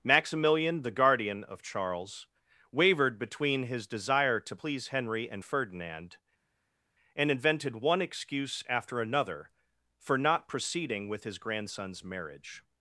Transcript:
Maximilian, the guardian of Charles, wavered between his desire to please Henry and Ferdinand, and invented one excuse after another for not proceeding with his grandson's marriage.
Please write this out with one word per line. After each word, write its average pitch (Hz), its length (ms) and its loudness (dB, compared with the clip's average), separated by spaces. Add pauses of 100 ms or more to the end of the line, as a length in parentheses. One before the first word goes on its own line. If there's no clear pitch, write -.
Maximilian, 156 760 4
the 123 100 -4
guardian 110 520 4
of 98 180 -14
Charles, 92 640 -4 (460)
wavered 139 480 4
between 135 440 0
his 120 220 -4
desire 123 540 2
to - 160 -8
please 135 360 -6
Henry 117 400 -4
and 98 160 -10
Ferdinand, 87 760 -6 (960)
and 147 160 0
invented 139 460 0
one 165 240 2
excuse 139 680 -6
after 123 320 -2
another 110 500 -2 (480)
for 135 180 0
not 151 320 2
proceeding 123 600 -4
with 104 160 -4
his 104 140 -6
grandson's 104 640 -6
marriage. 87 600 -10 (180)